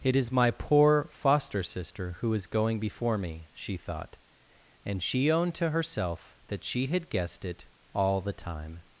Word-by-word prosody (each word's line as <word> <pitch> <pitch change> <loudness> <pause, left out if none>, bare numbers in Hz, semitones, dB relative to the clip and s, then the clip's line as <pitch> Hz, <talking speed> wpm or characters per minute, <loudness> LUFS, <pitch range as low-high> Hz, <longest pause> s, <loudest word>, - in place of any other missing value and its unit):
"It 130 -1 +3
is 130 -3 +2
my 125 -2 +5
poor 150 +3 +5
foster 135 -8 +2
sister 90 0 -6
who 115 -1 0
is 100 -4 -1
going 110 +3 +1
before 110 +1 -1
me," 80 -3 -8
she - - -6
thought; - - -9 0.7
and 100 -2 -4
she 130 - +3
owned 170 +2 +2
to 170 -2 +1
herself 160 - -2
that - - -6
she 125 +2 0
had 170 +3 -2
guessed 90 +1 -2
it 90 -2 -8 0.3
all 95 0 +2
the 100 +2 -4
time. 80 -1 -10
110 Hz, 175 wpm, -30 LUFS, 90-145 Hz, 0.7 s, my